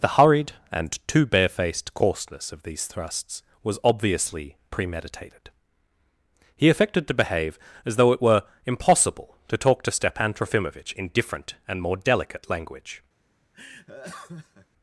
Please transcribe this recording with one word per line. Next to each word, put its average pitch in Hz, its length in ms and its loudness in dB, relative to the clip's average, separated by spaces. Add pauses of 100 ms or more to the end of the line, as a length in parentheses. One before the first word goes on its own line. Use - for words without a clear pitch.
The - 180 2
hurried 147 340 6 (180)
and 82 260 -6 (100)
too 156 200 2
barefaced 92 640 0
coarseness - 580 -2
of 82 120 -18
these 80 240 -10
thrusts - 580 -10 (200)
was 104 200 -2
obviously 95 720 0 (160)
premeditated. 85 800 -10 (1040)
He 151 140 4
affected 175 380 2
to - 60 -2
behave 85 460 0 (260)
as 110 120 -2
though 123 160 6
it 131 80 -2
were 110 220 4 (200)
impossible - 760 0 (100)
to 110 100 -2
talk 131 240 4
to 110 100 -2
Stepan 107 420 -2
Trofimovitch - 600 -4
in 92 140 -8
different - 460 -4 (100)
and 95 160 -6
more 90 140 -2
delicate 98 540 -2
language. 80 540 -10 (1800)